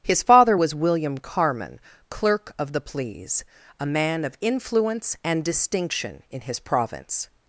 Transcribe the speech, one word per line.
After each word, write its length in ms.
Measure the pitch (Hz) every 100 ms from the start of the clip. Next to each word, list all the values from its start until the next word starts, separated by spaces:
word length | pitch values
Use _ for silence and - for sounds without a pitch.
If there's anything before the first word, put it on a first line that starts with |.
His 200 | - -
father 340 | - 247 240
was 220 | 196 165
William 440 | 147 170 170 151 135
Carman, 600 | - - 156 120 78 - - - _
Clerk 440 | - 214 208 - -
of 140 | 143
the 80 | 147
Pleas, 640 | - 143 123 95 92 - - _ - -
a 80 | 143
man 380 | 151 156 160
of 120 | 147 -
influence 760 | 214 262 - 226 220 226 - -
and 220 | 170 165
distinction 800 | 156 165 - 190 175 - 107 71 _
in 100 | 131
his 180 | 117 117
Province. 680 | - 131 117 67 - - - _